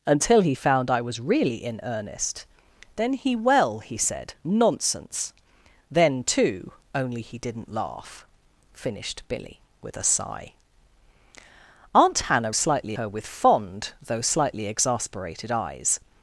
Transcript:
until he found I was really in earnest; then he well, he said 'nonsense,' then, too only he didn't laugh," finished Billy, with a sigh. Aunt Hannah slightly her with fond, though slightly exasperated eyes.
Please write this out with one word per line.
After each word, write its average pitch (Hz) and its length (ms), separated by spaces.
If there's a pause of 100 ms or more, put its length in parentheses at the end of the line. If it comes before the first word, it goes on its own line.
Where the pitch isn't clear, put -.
until 156 360
he 151 140
found 131 340
I 123 120
was 120 180
really 143 440
in 110 200
earnest; 107 640 (500)
then 240 180
he 254 220
well, 220 440
he 110 180
said - 360 (100)
'nonsense,' - 920 (560)
then, 143 340
too 131 480 (240)
only 123 260
he 120 160
didn't 117 360
laugh," - 540 (440)
finished - 580
Billy, - 320 (200)
with - 160
a 101 60
sigh. - 500 (1400)
Aunt 339 260
Hannah 117 340
slightly 117 440
her 113 160
with 104 180
fond, 107 680 (140)
though 117 160
slightly 127 440
exasperated 107 880
eyes. 78 480 (240)